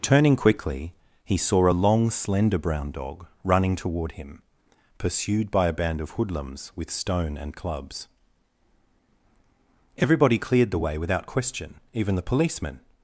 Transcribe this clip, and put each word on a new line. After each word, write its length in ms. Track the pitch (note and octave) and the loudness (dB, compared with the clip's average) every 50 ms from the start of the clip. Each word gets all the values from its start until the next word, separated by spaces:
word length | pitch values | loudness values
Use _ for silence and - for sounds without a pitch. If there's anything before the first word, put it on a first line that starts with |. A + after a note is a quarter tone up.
Turning 340 | - - C3+ C#3+ D3+ D3 C3+ | 4 4 4 6 6 6 4
quickly, 580 | C3 - - - - - D#2+ C#2 C2+ D2+ E2+ - _ _ _ _ _ _ | 6 6 4 4 4 -2 -6 -6 -6 -8 -12 -14 _ _ _ _ _ _
he 140 | - G2 | -2 -2
saw 320 | E2+ - - G#2 F#2 F2+ | 0 0 2 2 4 6
a 40 | F2+ | 4
long, 380 | F2 F2 F#2 G2+ A2 A2+ A2+ A2+ | 4 4 4 4 4 4 2 0
slender 480 | A2+ - - - G2 G2 G#2+ A2 G2 | -2 -4 -4 -2 0 2 2 2 2
brown 320 | E2+ D2+ F2 D#2 D2+ C#2+ D2 | 0 -2 -2 -2 -2 -4 -6
dog 360 | - C#2+ C2+ C2+ D2+ F2 - - _ _ - | -8 -8 -10 -10 -12 -14 -20 -20 _ _ 0
running 320 | F#2+ F#2 F#2+ F#2+ F#2 F#2+ | 2 4 4 4 2 0
toward 360 | F2+ - F#2 E2 E2+ E2 D#2 | -2 -4 -4 -4 -4 -4 -6
him, 300 | - - C#2+ C#2 C#2+ - _ _ _ _ _ _ _ _ _ _ _ | -8 -12 -14 -16 -16 -20 _ _ _ _ _ _ _ _ _ _ _
pursued 540 | _ - F#2 - - - - G#2 G#2+ G#2+ G2+ | _ -4 -4 -4 -4 -2 0 0 0 0 0
by 160 | - G2 F2+ | 2 2 2
a 60 | E2+ D#2+ | 2 0
band 260 | E2 E2+ E2 D#2+ D#2 | 0 -2 -2 -2 -4
of 120 | D#2 C#2+ | -6 -6
hoodlums 600 | - - A#2 G2 F2 D2+ C#2 C2+ C#2 C#2 - - _ | -4 -4 -4 -2 -2 -6 -6 -8 -12 -14 -16 -14 _
with 160 | - E2 - | -10 -10 -8
stone 460 | - - - - F#2 F2+ E2+ D#2 D2 | -8 -8 -4 -2 0 0 0 -2 -4
and 180 | D2 C#2+ D2 - | -6 -8 -10 -10
clubs. 540 | - - F2+ D#2 C#2+ C#2 - - - - _ _ _ _ _ _ _ _ _ _ _ _ _ _ _ _ _ _ _ _ _ _ _ _ _ _ _ _ _ _ _ _ _ _ _ _ _ _ | -8 -6 -6 -6 -6 -8 -12 -16 -16 -18 _ _ _ _ _ _ _ _ _ _ _ _ _ _ _ _ _ _ _ _ _ _ _ _ _ _ _ _ _ _ _ _ _ _ _ _ _ _
Everybody 400 | - B2 B2 D#3+ C#3+ D3 B2 A#2 | -2 2 2 4 4 6 4 4
cleared 340 | G#2+ - - B2+ B2 B2 G#2 | 2 2 2 4 4 4 2
the 60 | F#2+ | 0
way 200 | E2+ E2 D2+ D2+ | -2 -2 -2 -2
without 280 | D#2 E2+ E2+ F#2+ E2+ - | -4 -2 -2 -2 -2 -2
question, 540 | - - C3+ B2 - - - E2+ D2 - - _ _ | -4 -4 -4 -4 -4 -8 -10 -12 -12 -16 -20 _ _
even 240 | - A2+ G#2 G2+ G2 | -4 -2 0 0 0
the 60 | F2+ | 0
policeman. 580 | - - B2+ C3+ E3 D#3+ - - E2 D2 C2 C2+ _ _ _ _ | 0 0 0 0 0 0 -2 -6 -8 -8 -8 -12 _ _ _ _